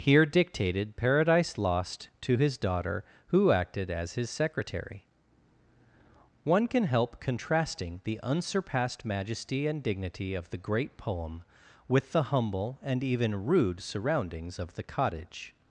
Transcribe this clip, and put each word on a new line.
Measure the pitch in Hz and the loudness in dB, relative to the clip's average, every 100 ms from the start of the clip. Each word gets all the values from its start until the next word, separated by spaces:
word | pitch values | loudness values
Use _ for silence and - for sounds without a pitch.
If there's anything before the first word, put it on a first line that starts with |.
Here | - 143 | 8 6
dictated | 156 180 170 - 95 92 107 - | 8 4 2 0 0 0 -2 -2
"Paradise | 120 143 160 165 170 - | 2 4 6 4 2 0
Lost" | 98 87 90 - - _ | 0 0 -2 -10 -18 _
to | - | 0
his | 123 147 127 | 2 2 0
daughter, | 98 90 87 95 - - _ | -2 0 -2 -6 -10 -20 _
who | 180 196 | 4 4
acted | 95 87 101 92 | 4 2 -4 -4
as | 85 87 | -4 -4
his | - 120 | -6 -6
secretary. | - 156 - - 90 - 101 _ _ _ _ _ _ _ _ _ _ - - _ _ | -4 -4 -2 -6 -8 -8 -16 _ _ _ _ _ _ _ _ _ _ -20 -20 _ _
One | 143 185 233 | 2 2 4
can | 254 | 2
help | 185 120 120 - | 2 2 2 -2
contrasting | - 120 - 160 156 - 87 90 | -4 -4 0 0 0 -4 -8 -6
the | - 110 | -6 -6
unsurpassed | 117 156 175 196 - 131 123 - | -2 -2 0 -4 -2 -2 -2 -4
majesty | 113 98 98 113 - 131 151 | -4 -2 -2 -6 -4 -4 -2
and | 151 | -2
dignity | 123 95 92 - 95 | -2 -2 -4 -4 -4
of | 95 87 | -4 -6
the | 92 | -10
great | 95 110 147 - | -2 -2 -2 -8
poem | - 90 80 82 - _ - - - | -6 -4 -6 -10 -14 _ -20 -20 2
with | 131 - | 2 4
the | 170 | 0
humble | 135 139 113 95 107 135 | 2 0 2 -2 -4 -6
and | 139 127 | -4 -2
even | 135 123 117 104 | 0 2 2 0
rude | 107 185 101 90 | 2 4 4 0
surroundings | - 104 117 156 90 80 85 90 | -6 -4 -2 -2 -2 -6 -8 -8
of | 87 | -8
the | - | -8
cottage. | - - 127 80 85 - - _ _ | -8 -2 -2 -2 -12 -14 -16 _ _